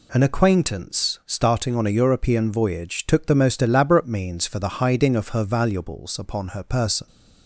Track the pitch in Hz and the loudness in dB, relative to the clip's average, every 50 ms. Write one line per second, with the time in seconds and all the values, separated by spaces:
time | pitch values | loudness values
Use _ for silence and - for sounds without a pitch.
0 | _ _ - 127 135 139 - - 185 190 190 185 151 - 107 92 - - - - | _ _ 2 2 2 2 4 4 4 6 6 4 2 0 -4 -6 -8 -8 -6 -4
1 | - - - - _ - - - - 117 117 113 - 131 120 117 110 101 104 113 | -4 -4 -6 -8 _ -12 -4 0 2 2 2 0 -2 -2 -2 0 0 0 2 2
2 | 123 131 131 120 - 127 120 113 110 110 101 117 113 101 85 87 85 82 - - | 2 2 2 0 0 0 2 2 0 0 0 0 0 0 -2 -6 -8 -8 -10 -10
3 | - - 160 160 - - 147 139 135 131 - - 131 113 120 131 143 143 170 165 | 0 0 0 0 2 2 4 4 4 2 2 0 0 2 4 2 4 4 4 2
4 | - 123 113 101 92 90 87 85 - - - 104 95 95 - - 127 127 127 123 | 2 0 -4 -4 -4 -4 -4 -6 -6 -6 -6 -6 -6 -6 -2 -2 0 0 2 2
5 | 143 139 123 110 101 - - 113 107 95 120 117 117 117 101 92 82 - 80 - | 2 2 2 0 -2 -2 -2 -4 -2 0 0 0 0 0 -2 -4 -6 -8 -12 -12
6 | - - - - 95 - - 104 98 92 - 101 92 _ - 127 117 107 - - | -12 -12 -12 -10 -10 -8 -6 -6 -6 -6 -10 -12 -6 _ -2 0 0 0 -2 -6
7 | - _ _ _ _ _ _ _ _ | -8 _ _ _ _ _ _ _ _